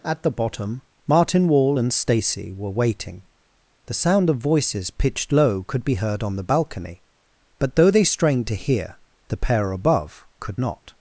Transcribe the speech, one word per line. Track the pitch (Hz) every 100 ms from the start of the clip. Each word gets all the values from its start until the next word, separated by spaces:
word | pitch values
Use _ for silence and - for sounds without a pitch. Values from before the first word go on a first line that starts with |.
At | 247 -
the | 160
bottom, | 117 113 - 101 123 _ _
Martin | - 156 170 185 175
Wall | 143 135 139
and | 120
Stacy | - - 117 - - 95
were | 95 101
waiting. | 98 120 104 - 90 - _ _ _ _ _ -
The |
sound | 117 170 196 175
of | 135
voices | 135 156 - 104 90
pitched | - 135 - -
low | 143 143 98
could | 92 123
be | 139
heard | 113 107 104
on | 107
the | 98
balcony, | 92 147 160 - 85 85 _ _ _ _ _ _
but | 135
though | - 180
they | 208
strained | 196 - 156 127 110
to |
hear, | 107 - 117 82 - _ _ _
the | 107
pair | - 113 98
above | 95 127 135 76 - - _
could | - 101
not. | 123 - - _